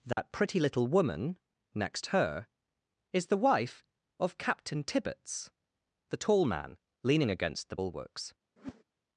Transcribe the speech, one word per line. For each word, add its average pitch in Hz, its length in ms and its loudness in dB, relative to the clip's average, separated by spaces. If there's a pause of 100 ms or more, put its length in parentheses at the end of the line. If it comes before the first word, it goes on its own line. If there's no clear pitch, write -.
That 120 260 -4
pretty 196 280 0
little 135 280 4
woman, 135 500 2 (360)
next - 340 -4
her, 101 400 0 (640)
is 180 140 0
the 202 100 2
wife 190 460 2 (360)
of - 180 -2
Captain - 460 -4
Tibbets, - 680 -6 (580)
the 147 80 -4
tall 196 280 4
man 73 320 -2 (260)
leaning 139 280 2
against 87 380 -2
the - 80 -8
bulwarks. 85 600 -8 (840)